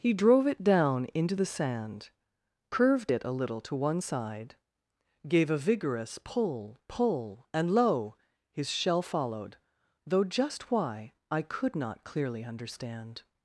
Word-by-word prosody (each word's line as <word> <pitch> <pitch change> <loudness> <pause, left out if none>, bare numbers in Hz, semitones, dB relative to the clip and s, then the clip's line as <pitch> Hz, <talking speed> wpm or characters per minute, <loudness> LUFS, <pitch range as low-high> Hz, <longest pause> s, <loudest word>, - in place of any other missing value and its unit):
He 240 -2 +3
drove 245 +7 +7
it 280 -9 -1
down 150 -11 +5
into 170 +4 0
the 195 -1 0
sand, 110 -8 -5 0.6
curved 255 -2 +4
it 120 - +1
a 125 - -4
little 125 -3 -3
to 145 - -9
one 150 +5 0
side, 110 -10 -6 0.7
gave 165 0 +4
a 155 - +3
vigorous 145 - -1
pull 130 - -4
pull, 125 - -2
and 160 +2 +1
lo! 190 - +3 0.4
his 145 -2 -5
shell 175 +3 +2
followed, 115 - -5 0.5
though 190 +5 +3
just 255 +11 -2
why 120 - -2 0.2
I 155 - +1
could 260 - -3
not 130 -9 -5
clearly 125 -7 -4
understand. 115 0 -10
150 Hz, 145 wpm, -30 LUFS, -, 0.7 s, drove